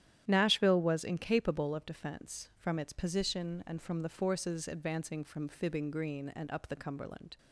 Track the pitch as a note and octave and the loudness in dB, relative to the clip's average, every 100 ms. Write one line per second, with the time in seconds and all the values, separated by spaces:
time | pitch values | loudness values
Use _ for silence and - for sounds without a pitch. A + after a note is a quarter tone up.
0 | _ _ - F#3+ G#3+ - G3+ F3+ E3 D#3+ | _ _ 2 4 6 6 8 8 6 2
1 | - E3+ - A#3 G3+ D#3 D3 D3+ - E3 | 0 -4 2 2 4 0 -2 -2 -6 -8
2 | D3 - - - - _ F3 E3 D3 - | -8 -8 -10 -12 -12 _ -2 -2 -2 -4
3 | F3+ F#3+ G3 F#3 E3+ F3 - E3 - E3 | 0 2 0 -2 -4 -6 -6 -8 -2 -2
4 | D#3+ - F#3 F#3 F3+ E3 - E3 D#3+ D#3+ | -2 0 0 2 -2 -4 -4 -4 -2 -2
5 | - D#3 D3 D#3 D3 - F3 D#3 D3 D#3 | -2 -6 -6 -6 -6 -2 -2 0 -2 -2
6 | D#3+ C#3 C#3 - D3 D3+ - C#3 D3 C#3 | -2 -4 -6 -6 -6 -6 -6 -8 -6 -6
7 | - - - - _ | -8 -10 -14 -18 _